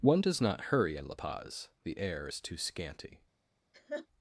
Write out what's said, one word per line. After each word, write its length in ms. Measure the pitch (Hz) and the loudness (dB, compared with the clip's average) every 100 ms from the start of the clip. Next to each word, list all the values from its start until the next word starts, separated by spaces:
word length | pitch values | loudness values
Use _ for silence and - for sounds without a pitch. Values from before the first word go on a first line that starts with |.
One 200 | 131 175 | 8 6
does 200 | 190 170 | 4 4
not 300 | 110 - - | 2 2 0
hurry 260 | 139 87 73 | 2 2 0
in 100 | 69 | -8
La 60 | |
Paz; 600 | - 80 - - - - _ | -6 -6 -6 -10 -12 -14 _
the 160 | - - | -10 -4
air 300 | 95 78 73 | -4 -4 -6
is 120 | - | -10
too 160 | - 85 | -10 -6
scanty. 640 | - - 80 - - - _ _ _ _ _ - _ 294 - _ | -6 -6 -8 -10 -16 -18 _ _ _ _ _ -20 _ -10 -10 _